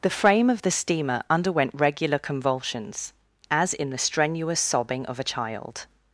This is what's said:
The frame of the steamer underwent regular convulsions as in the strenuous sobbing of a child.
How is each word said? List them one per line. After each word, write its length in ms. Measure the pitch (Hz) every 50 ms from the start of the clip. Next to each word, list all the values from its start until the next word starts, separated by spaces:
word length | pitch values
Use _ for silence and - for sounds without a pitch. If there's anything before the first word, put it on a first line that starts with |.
The 80 | - 185
frame 400 | - - - 208 196 220 240 254
of 140 | 247 208 -
the 80 | 185
steamer 500 | - - - - 170 160 151 135 123 120 - _
underwent 420 | 160 165 175 196 170 156 135 - -
regular 420 | 143 151 147 147 - 160 151 147
convulsions 960 | 143 - - 143 135 127 139 131 131 127 - - 120 107 104 104 - - - _ _ _ _ _ _ - _
as 220 | 151 151 175 185 -
in 160 | - 147 135
the 80 | 131
strenuous 600 | 127 - - - 160 151 156 165 165 160 160 170 160
sobbing 460 | - - - 123 120 117 127 131 131
of 120 | - 127 123
a 40 | 131
child. 640 | - - 127 117 110 110 104 - - - - - _ _ _ _ _